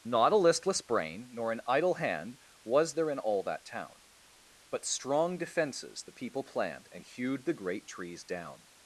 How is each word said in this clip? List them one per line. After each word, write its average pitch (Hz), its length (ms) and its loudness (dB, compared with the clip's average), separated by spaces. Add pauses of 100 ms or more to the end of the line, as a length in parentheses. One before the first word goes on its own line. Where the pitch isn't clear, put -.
Not 120 300 6
a 214 40 8
listless 185 440 6
brain 101 500 -2
nor 113 200 -2
an 113 160 -4
idle 156 280 4
hand 110 420 -4 (260)
Was 147 320 2
there 160 140 0
in 139 100 -4
all 104 240 0
that 85 220 -4
town, - 360 -12 (680)
But - 160 -6
strong 160 520 0
defences 165 680 -4
the - 80 -18
people 131 320 -8
planned, 85 480 -4
And 90 120 -14
hewed 131 420 -6
the 165 80 0
great 101 340 -4
trees 87 360 -12
down. 82 400 -10 (220)